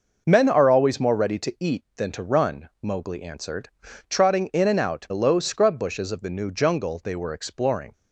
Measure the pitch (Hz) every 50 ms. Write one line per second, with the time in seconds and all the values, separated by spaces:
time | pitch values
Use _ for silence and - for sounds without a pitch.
0 | _ _ _ _ _ - 180 233 269 262 - 151 143 131 127 131 139 139 127 -
1 | 131 120 120 107 104 101 104 104 - 131 - _ 180 175 123 - _ _ _ -
2 | 107 95 95 - 90 92 127 156 147 98 71 71 - - _ _ - 104 98 92
3 | 85 95 87 - - 85 76 71 - - 78 92 - - _ _ - - - -
4 | _ _ - - 190 190 190 190 190 - - 165 185 208 208 185 127 90 82 -
5 | - _ 98 98 113 131 165 175 170 - - - 208 220 175 120 107 87 - -
6 | 98 95 107 95 - 92 90 95 104 101 92 - 143 156 175 151 - 85 80 85
7 | _ 104 92 87 87 82 78 - - - _ - 123 135 135 139 - - _ _
8 | _ _